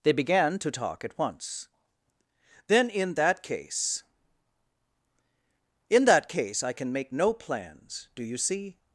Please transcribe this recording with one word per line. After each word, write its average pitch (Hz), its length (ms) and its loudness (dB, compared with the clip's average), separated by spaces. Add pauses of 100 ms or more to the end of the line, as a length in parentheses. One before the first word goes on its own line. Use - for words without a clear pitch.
They 156 80 4
began 165 480 2
to 151 120 -4
talk 110 320 -6
at - 140 -10
once. - 500 -6 (1000)
"Then 240 220 4
in 190 260 -2
that 165 280 2
case" - 600 -6 (1900)
"In 247 140 6
that 185 240 6
case 110 340 -4
I 127 100 -4
can 127 200 -6
make 135 200 -6
no 175 200 2
plans, 98 840 -10
do 123 80 -10
you 120 140 -8
see." 196 400 -6 (160)